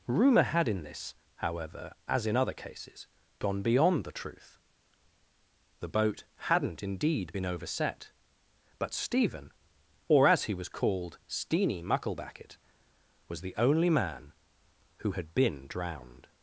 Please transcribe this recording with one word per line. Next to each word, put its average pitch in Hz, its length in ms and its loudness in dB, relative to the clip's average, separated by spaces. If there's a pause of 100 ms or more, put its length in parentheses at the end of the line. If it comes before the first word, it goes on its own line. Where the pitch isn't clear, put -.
Rumour 190 360 6
had 160 240 0
in 95 160 -2
this, - 300 -12 (220)
however, 82 580 -6 (140)
as 127 180 0
in 107 100 0
other 120 180 0
cases, - 540 -14 (320)
gone 98 220 -2
beyond 127 420 2
the 85 80 -10
truth. - 460 -12 (1200)
The 87 80 -6
boat 107 360 0 (140)
hadn't 123 460 -2
indeed 98 500 -2
been 92 140 -4
overset; 90 680 -4 (680)
but - 160 -4
Stephen, 90 560 -2 (580)
or, 143 180 8
as 175 180 6
he 104 100 -2
was 90 140 -4
called, 92 580 -2
Steenie 147 560 0
Mucklebackit, 90 760 -4 (720)
was 82 120 -6
the 92 160 -6
only 156 340 4
man 78 420 -2 (680)
who 101 140 -2
had 80 220 -6
been 78 320 2
drowned. 71 600 -8 (140)